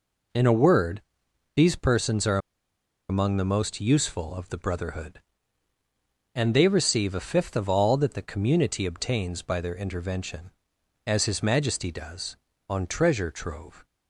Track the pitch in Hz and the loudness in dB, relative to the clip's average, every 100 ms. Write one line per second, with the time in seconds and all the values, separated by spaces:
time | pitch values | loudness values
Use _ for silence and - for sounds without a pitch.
0 | _ _ _ 120 123 113 156 147 85 98 | _ _ _ 2 4 6 6 6 2 -6
1 | _ _ _ _ _ - 175 - 135 117 | _ _ _ _ _ 4 4 4 2 2
2 | - 110 107 98 - _ _ _ _ _ | 2 0 2 0 -2 _ _ _ _ _
3 | - 95 98 98 95 101 107 - 104 151 | -4 0 2 0 0 0 -2 -4 2 2
4 | - - 80 90 90 92 101 87 85 85 | 0 -6 -8 -8 -8 -6 -4 -4 -4 -8
5 | 80 - _ _ _ _ _ _ _ _ | -12 -16 _ _ _ _ _ _ _ _
6 | _ _ _ 123 117 117 180 196 - 117 | _ _ _ -2 2 4 4 4 2 0
7 | 101 92 - 175 - 120 101 95 104 139 | -2 -4 -2 -2 -2 -4 0 4 4 4
8 | 143 - - 101 107 170 127 - 92 82 | 0 -4 -8 -2 2 2 0 -2 -6 -4
9 | - 120 90 87 - 90 87 87 98 92 | -4 -4 -4 -8 -4 -4 -4 -6 -6 -4
10 | 90 92 92 80 87 _ _ _ _ _ | -4 -4 -6 -12 -16 _ _ _ _ _
11 | - 107 - 98 107 131 143 - 92 85 | -2 0 0 0 0 2 0 -4 -6 -8
12 | 76 87 - - _ _ - 95 92 - | -12 -12 -12 -14 _ _ -6 -4 -4 0
13 | 170 120 85 - - 76 78 - _ _ | 0 2 -4 -6 -10 -10 -16 -20 _ _